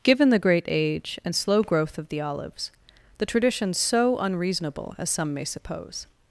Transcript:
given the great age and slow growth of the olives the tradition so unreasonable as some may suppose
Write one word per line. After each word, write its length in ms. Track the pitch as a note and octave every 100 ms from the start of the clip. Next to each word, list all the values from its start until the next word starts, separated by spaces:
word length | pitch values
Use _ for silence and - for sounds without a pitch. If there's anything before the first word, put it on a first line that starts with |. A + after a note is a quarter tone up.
given 280 | - B3+ C#4+
the 80 | A3
great 260 | F#3 F3 -
age 520 | D#3 D#3 D#3 - -
and 120 | F3
slow 260 | E3+ - G#3
growth 380 | G3+ D#3+ D#3 -
of 100 | D#3
the 120 | D3+
olives 500 | D3 C#3+ - - - _ - _ _ -
the 60 |
tradition 460 | G#3+ A#3 B3 - G3
so 460 | E3+ - A#3 B3 B3
unreasonable 800 | F#3+ F3+ F3+ F3+ D#3 - - -
as 140 | E3
some 200 | - D#3
may 140 | C#3+
suppose 640 | - - - D#3+ - - - _ _